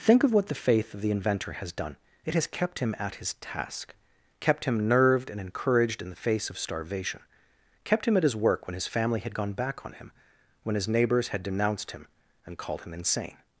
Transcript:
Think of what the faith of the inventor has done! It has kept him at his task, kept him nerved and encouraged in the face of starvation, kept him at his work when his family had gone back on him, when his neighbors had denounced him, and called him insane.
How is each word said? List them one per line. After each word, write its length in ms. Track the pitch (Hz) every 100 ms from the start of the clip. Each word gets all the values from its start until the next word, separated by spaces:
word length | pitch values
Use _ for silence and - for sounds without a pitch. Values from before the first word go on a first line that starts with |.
Think 220 | - 240
of 100 | 262
what 140 | 220 202
the 80 |
faith 400 | - - 113 -
of 60 | 104
the 100 | 104
inventor 400 | 101 101 101 -
has 200 | - 90
done! 240 | - 76 - _ _
It 80 | -
has 140 | 170 -
kept 320 | - 180 -
him 160 | 120 -
at 240 | 101 -
his 140 | -
task, 580 | - - - - - - - _ _ _ _
kept 260 | - 147
him 220 | - 113 107
nerved 420 | 123 131 131 127
and 100 | 104
encouraged 640 | 95 - - 123 117 110
in 80 | 90
the 140 | 92
face 260 | 120 110 -
of 80 | 92
starvation, 640 | - 82 80 95 92 - _ _ _ _ _ _
kept 240 | - 220 233
him 100 | 202
at 60 |
his 120 | 156
work 300 | 110 107 90
when 80 | -
his 140 | 92 -
family 320 | 113 113 113
had 160 | 113
gone 160 | 104 101
back 340 | 98 131 -
on 80 | -
him, 180 | - - _ _ _ _ _
when 100 | 113
his 140 | 107 98
neighbors 400 | 113 117 123 113
had 160 | 101
denounced 480 | 95 95 104 104 -
him, 160 | - - _ _ _ -
and 100 | 87
called 240 | - 78
him 140 | -
insane. 420 | 85 90 - 98 - _ _